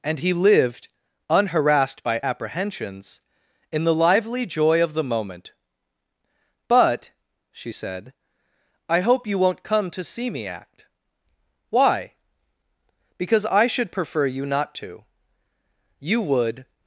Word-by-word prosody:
And 155 Hz, 0 st, -3 dB
he 180 Hz, +4 st, +1 dB
lived, 175 Hz, -, +3 dB, 0.4 s
unharassed 150 Hz, -8 st, +2 dB
by 115 Hz, -1 st, -1 dB
apprehensions, 165 Hz, -, -6 dB, 0.5 s
in 155 Hz, +1 st, -2 dB
the 165 Hz, -1 st, +3 dB
lively 220 Hz, +9 st, +2 dB
joy 160 Hz, -1 st, +2 dB
of 165 Hz, -2 st, -1 dB
the 160 Hz, 0 st, -1 dB
moment. 105 Hz, -9 st, -6 dB, 1.2 s
"But," -, -, +4 dB, 0.4 s
she -, -, -10 dB
said, 95 Hz, -1 st, -8 dB, 0.7 s
"I 170 Hz, +1 st, +3 dB
hope 245 Hz, +3 st, +2 dB
you 200 Hz, -1 st, -1 dB
won't 185 Hz, -1 st, +1 dB
come 215 Hz, -4 st, 0 dB
to 185 Hz, -, -6 dB
see 240 Hz, +7 st, -4 dB
me -, -, -7 dB
act." -, -, -13 dB, 0.8 s
"Why?" -, -, +2 dB, 1.0 s
"Because 215 Hz, +4 st, +1 dB
I 215 Hz, +3 st, +4 dB
should 240 Hz, -5 st, -1 dB
prefer 155 Hz, -6 st, -2 dB
you 135 Hz, +1 st, -4 dB
not 140 Hz, +1 st, -2 dB
to. -, -, -11 dB, 0.9 s
You 215 Hz, +11 st, 0 dB
would 125 Hz, -, -1 dB
165 Hz, 125 wpm, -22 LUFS, 140-205 Hz, 1.2 s, But